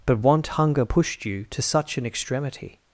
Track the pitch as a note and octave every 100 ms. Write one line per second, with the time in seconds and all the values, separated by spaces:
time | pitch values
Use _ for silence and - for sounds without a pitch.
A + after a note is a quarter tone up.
0 | - A#2 B2 D#3 D3+ - D#3 C#3+ A#2 F3
1 | E3 - A2 G2 A2 - - D#3 D3 -
2 | A#2 - - B2+ C#3+ - F#2+ - _